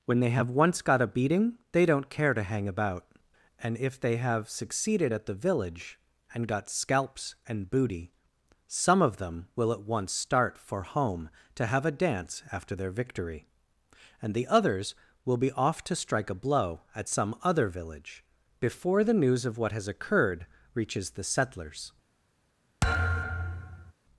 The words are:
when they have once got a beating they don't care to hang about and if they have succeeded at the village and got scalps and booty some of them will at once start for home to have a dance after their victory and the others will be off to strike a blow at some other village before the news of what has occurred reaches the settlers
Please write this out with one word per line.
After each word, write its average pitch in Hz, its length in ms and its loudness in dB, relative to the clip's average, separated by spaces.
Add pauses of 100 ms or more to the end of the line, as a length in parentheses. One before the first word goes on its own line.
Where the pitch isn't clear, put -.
when 120 140 2
they 123 100 4
have 117 200 2
once 151 320 2
got 131 200 2
a 120 60 4
beating 170 480 2 (160)
they 175 140 6
don't 143 240 2
care 147 240 0
to 110 100 0
hang 101 240 -2
about 98 380 -2 (540)
and 113 180 -4
if 131 220 -4
they 117 180 0
have 117 320 -2
succeeded 165 640 -2
at 107 140 -4
the 107 80 -4
village 95 640 -2 (340)
and 117 140 -2
got 104 220 -4
scalps - 680 -2 (100)
and 101 240 -6
booty 101 440 0 (520)
some 185 360 4
of 120 160 4
them 85 400 -8
will 117 160 2
at 101 100 -6
once 104 300 -2
start - 440 0
for 98 260 -6
home 92 460 -2 (260)
to 120 100 -2
have 131 200 0
a 160 60 2
dance 135 580 -2
after 95 260 -6
their 95 160 -4
victory 92 540 -6 (760)
and 110 120 -4
the 123 140 0
others 143 480 2 (300)
will 127 100 2
be 131 160 2
off 135 320 0
to - 140 -4
strike - 320 -2
a 98 60 -4
blow 104 440 0 (160)
at 107 140 -6
some 107 340 -2
other 160 260 2
village 82 560 -10 (360)
before 180 420 2
the 226 120 4
news 127 300 4
of 117 140 -2
what 110 140 0
has 104 160 -4
occurred 98 580 0 (300)
reaches 107 360 -4
the 95 120 -10
settlers - 680 -4 (2250)